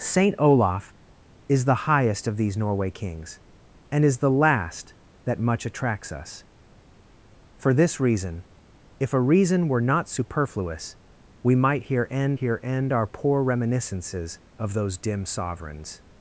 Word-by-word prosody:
Saint 190 Hz, +2 st, +3 dB
Olaf 115 Hz, -10 st, +4 dB, 0.5 s
is 135 Hz, -2 st, +2 dB
the 130 Hz, -4 st, +2 dB
highest 130 Hz, -9 st, +2 dB
of 115 Hz, -3 st, -2 dB
these 105 Hz, -2 st, -2 dB
Norway 100 Hz, -3 st, -1 dB
Kings, 85 Hz, -6 st, -11 dB, 0.5 s
and 150 Hz, +1 st, +3 dB
is 140 Hz, -4 st, +4 dB
the 140 Hz, +1 st, +2 dB
last 135 Hz, -, +2 dB, 0.3 s
that -, -, -1 dB
much 115 Hz, +1 st, -1 dB
attracts 115 Hz, -2 st, -5 dB
us. -, -, -12 dB, 1.1 s
For 135 Hz, -, +1 dB
this 160 Hz, +5 st, +3 dB
reason, 95 Hz, -9 st, -1 dB, 0.5 s
if 135 Hz, 0 st, -3 dB
a 130 Hz, -, +3 dB
reason 175 Hz, +5 st, +4 dB
were 125 Hz, -4 st, +1 dB
not 135 Hz, +8 st, +1 dB
superfluous, 110 Hz, -, -4 dB, 0.5 s
we 125 Hz, -, +5 dB
might 135 Hz, +1 st, +3 dB
here 120 Hz, -3 st, -1 dB
end 135 Hz, +1 st, -1 dB
here 125 Hz, -4 st, -2 dB
end 130 Hz, +1 st, -2 dB
our 115 Hz, -5 st, +1 dB
poor 140 Hz, +5 st, 0 dB
reminiscences 110 Hz, -9 st, -3 dB, 0.2 s
of 110 Hz, -3 st, -5 dB
those 100 Hz, -4 st, -3 dB
dim 105 Hz, -1 st, -4 dB
Sovereigns. 80 Hz, -4 st, -8 dB
120 Hz, 145 wpm, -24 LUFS, 100-135 Hz, 1.1 s, we